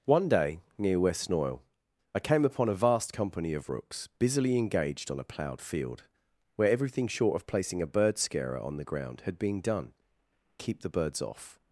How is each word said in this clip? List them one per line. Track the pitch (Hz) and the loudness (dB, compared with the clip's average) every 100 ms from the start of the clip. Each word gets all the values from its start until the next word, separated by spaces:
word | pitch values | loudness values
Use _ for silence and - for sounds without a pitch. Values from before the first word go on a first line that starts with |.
One | - 156 190 | 6 4 6
day, | 104 73 80 _ - | 4 2 -2 _ -2
near | 101 92 | 2 4
West | 90 85 - | 4 2 -2
Knoyle, | 82 69 64 _ _ _ _ _ | 0 0 -4 _ _ _ _ _
I | - | -6
came | - 151 | 2 2
upon | 139 - 117 | 2 2 0
a | |
vast | 95 120 117 - | 4 4 4 -2
company | - 98 87 82 | -4 -4 -2 -4
of | 76 69 | -4 -4
rooks | 65 _ - - _ | -8 _ -14 -14 _
busily | 123 139 131 123 | 2 2 2 2
engaged | 110 95 73 69 - | 2 0 0 -4 -6
on | 69 | -8
a | |
ploughed | 64 - 71 62 | -8 -6 -6 -6
field | - 82 64 60 _ _ _ _ _ - | -6 -4 -4 -8 _ _ _ _ _ 2
where | 104 | 4
everything | 120 135 - 120 | 4 0 -2 -4
short | - 110 | 2 2
of | - - | 2 -2
placing | 101 92 87 | -2 -2 -4
a | 80 | 0
bird | 104 107 107 | 4 2 2
scarer | - 76 64 64 | -2 -2 -4 -4
on | 58 73 | -6 -8
the | |
ground | 73 73 65 60 - | -6 -6 -6 -8 -8
had | 87 | -4
been | 104 101 | -4 -2
done | 113 104 60 _ _ _ _ _ _ - | -2 -4 -6 _ _ _ _ _ _ -8
keep | - - | -6 -4
the | 90 | -2
birds | 90 78 - | 0 0 -2
off. | 58 - - - _ | -6 -8 -18 -20 _